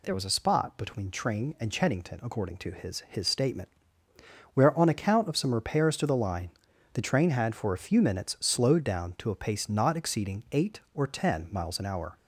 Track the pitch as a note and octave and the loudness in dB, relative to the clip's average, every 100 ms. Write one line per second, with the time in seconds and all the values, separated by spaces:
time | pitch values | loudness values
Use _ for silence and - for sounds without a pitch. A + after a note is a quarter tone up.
0 | - F#2 G2 - F#3+ G3+ - - G2+ - | -4 -4 -2 0 2 2 0 -6 -10 -6
1 | F#2+ - B2 G#2+ C3 - A2 - F3+ F#2 | -8 -4 -2 -2 -4 -4 -6 0 0 0
2 | - F2+ B2 A#2 F2+ F2+ F2+ E2 F#2 - | -6 -10 -6 -4 -6 -6 -10 -8 -10 -10
3 | - - F2 - C3+ - F#2 _ _ _ | -8 -4 -2 0 -2 -2 -12 _ _ _
4 | _ - - - - - C#3 D#3+ E3 - | _ -20 -20 -20 -2 6 6 8 4 4
5 | - A3 F#3 - C#3 A#2 - D#3 D#3+ D3+ | 4 4 2 -2 0 0 0 2 2 2
6 | C#3+ C3 G2+ F2 F2+ _ _ _ _ - | 0 2 0 -2 -6 _ _ _ _ -6
7 | - C3 E3+ B2 A2+ G#2+ G#2+ F2+ - A3+ | 2 4 4 2 0 -2 -4 -4 2 4
8 | D#3+ F#2+ - - - - B2 E3 C3+ F#2 | 4 0 -6 -4 -2 2 4 4 2 -4
9 | F2 - A2+ G2 - G#2 - G#2+ B2+ E3 | -6 -6 -4 -4 -4 -4 -2 2 2 0
10 | - A#2 G2 G2 - C#3+ G3+ - _ - | -4 -4 -4 -6 -2 -2 -2 -6 _ -6
11 | C#3 - F#3+ E2 E2+ G2 E2 - G2 F#2+ | -4 -2 -2 -2 -4 -4 -4 -4 -4 -6
12 | E2 - | -8 -12